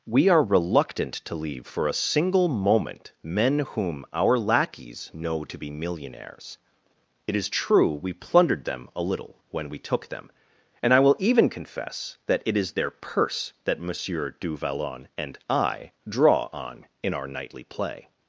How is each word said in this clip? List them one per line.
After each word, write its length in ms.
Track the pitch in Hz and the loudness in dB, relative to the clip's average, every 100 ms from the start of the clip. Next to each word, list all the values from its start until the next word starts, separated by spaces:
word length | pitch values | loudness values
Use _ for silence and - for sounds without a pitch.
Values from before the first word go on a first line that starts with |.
| - | 2
We 220 | 117 185 | 4 6
are 140 | 170 | 4
reluctant 680 | 110 95 87 123 151 - 71 - | 6 4 6 4 2 -2 -4 -6
to 100 | - | -8
leave 320 | 82 78 65 - | -6 -4 -6 -6
for 200 | - 76 | -2 0
a 60 | |
single 540 | - - 147 180 185 180 | 0 0 0 2 2 2
moment 640 | 117 95 110 67 50 - _ | 2 4 4 2 -10 -20 _
men 380 | 80 95 120 147 | -4 0 2 0
whom 440 | 135 - 92 71 - | -2 -2 -2 -4 -8
our 280 | 80 98 123 | 0 2 2
lackeys 720 | 104 120 160 - 60 - - | 2 2 0 -8 -16 -16 -14
know 320 | 80 82 80 | -6 -4 -4
to 140 | 78 76 | -6 -10
be 120 | 73 | -10
millionaires. 880 | 73 85 85 69 58 50 - - - _ _ _ _ _ _ - | -6 -6 -6 -10 -12 -16 -16 -18 -20 _ _ _ _ _ _ -4
It 80 | 101 | -4
is 140 | 95 | -2
true 420 | - - 208 101 | -6 4 6 6
we 220 | 73 90 | 2 -4
plundered 500 | 90 - 175 170 82 | -6 2 4 4 0
them 240 | 65 65 - 87 | -2 -8 -8 -4
a 60 | |
little 340 | 87 95 - - _ | -2 -2 -6 -18 _
when 180 | 80 73 | -8 -6
we 100 | 73 | -10
took 300 | - - - | -4 -4 -4
them, 220 | - - _ _ _ _ _ | -12 -12 _ _ _ _ _
and 120 | 120 | 4
I 60 | 131 | 6
will 180 | 139 139 | 6 4
even 300 | 202 247 160 | 4 4 4
confess 680 | - 78 - - - - - - | 0 -10 -8 -8 -10 -12 -12 -2
that 140 | 92 - | 0 2
it 100 | 104 | 0
is 160 | 92 | 0
their 180 | - 73 | -2 -4
purse 600 | _ - - - - - _ - | _ -6 -2 -2 -2 -10 _ -4
that 160 | 82 | -2
Monsieur 520 | 87 87 - 82 71 - | -4 -6 -4 -4 -4 -6
du 160 | 85 76 | -6 -4
Vallon 540 | 73 71 73 64 65 - | -4 -4 -6 -8 -12 -10
and 200 | 71 65 - | -10 -10 -4
I 420 | 139 82 53 - _ 107 | 0 0 -4 -12 _ -8
draw 400 | 107 147 80 58 | 4 4 4 0
on 320 | 73 62 58 - _ | -8 -10 -14 -20 _
in 100 | 101 | -4
our 160 | 78 69 | -4 -6
nightly 360 | 67 67 65 | -10 -10 -14
play. 460 | - - 92 50 _ _ | -14 -8 -6 -8 _ _